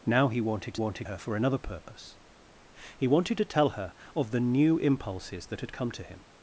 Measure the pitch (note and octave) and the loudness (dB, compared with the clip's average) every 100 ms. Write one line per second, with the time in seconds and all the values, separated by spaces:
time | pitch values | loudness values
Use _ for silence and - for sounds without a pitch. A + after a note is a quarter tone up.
0 | - A#2+ C#3 A#2+ A2 G#2+ A#2 A2 A2 G2+ | 4 4 4 2 0 -2 -4 -2 -2 -4
1 | G#2 F#2+ - G#2+ B2+ C3 - E2+ - - | -8 -8 -4 0 0 0 -4 -10 -12 -18
2 | - - - - - - - - - - | -20 -20 -20 -20 -20 -20 -20 -20 -20 -2
3 | B2+ D3+ F3+ A3 G#3+ D3+ D3 - F#2+ - | 4 4 4 -2 0 4 2 2 -10 -12
4 | - E3 A2+ A#2+ B2 B2+ D#3 D#3+ D3 C3+ | -8 -4 -2 0 2 4 4 4 2 2
5 | - F#2+ - F2+ - - - - A#2+ - | -2 -8 -8 -12 -8 -8 -8 -6 -6 -6
6 | - F2 - - | -14 -16 -20 -20